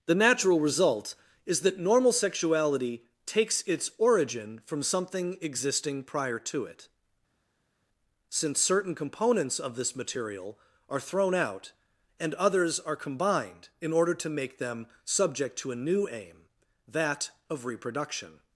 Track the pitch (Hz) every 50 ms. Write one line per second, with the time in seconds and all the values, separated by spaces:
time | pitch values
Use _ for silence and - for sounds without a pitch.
0 | _ - 165 190 214 240 254 240 - 190 175 160 151 151 127 143 185 156 117 104
1 | 101 - - _ _ _ _ _ _ - 175 - 160 190 190 196 170 185 226 254
2 | 254 247 233 - 208 190 - - - 165 160 156 156 151 143 131 127 120 120 117
3 | _ _ _ _ _ - - 214 226 220 - - - - 170 147 - - _ -
4 | 220 247 233 190 147 120 117 117 107 107 110 113 _ - 160 147 135 - - 185
5 | 185 180 - 185 180 175 190 - 170 156 131 120 123 139 135 - - 151 139 135
6 | 131 - - 147 139 127 117 113 - - - 147 107 85 85 - - _ _ _
7 | _ _ _ _ _ _ _ _ _ _ _ _ _ _ _ _ _ _ _ _
8 | _ _ _ _ _ _ - - 160 151 139 - - - 185 202 196 185 156 -
9 | 151 139 - - 214 240 240 202 147 127 - - 156 131 117 120 123 - - 135
10 | 120 - - 131 117 107 101 95 92 101 110 _ _ _ _ _ _ - 139 135
11 | - - 170 190 196 185 180 180 160 113 95 98 - - _ _ _ _ _ _
12 | _ _ _ _ 165 160 156 - 185 202 185 185 175 165 151 - - 160 151 -
13 | - 151 135 127 180 202 190 151 117 92 87 87 - - _ _ 170 160 160 165
14 | 170 170 170 160 - 160 151 147 135 127 - _ 131 123 120 117 113 _ _ _
15 | _ - - - 196 170 135 - 139 123 - - - 135 123 120 127 160 185 202
16 | 202 - 120 113 95 85 82 82 _ _ _ _ _ _ _ _ _ - 107 156
17 | 160 151 143 - - - - _ _ _ 160 135 120 123 117 107 - 123 117 143
18 | 147 - - - 101 82 78 78 _ _ _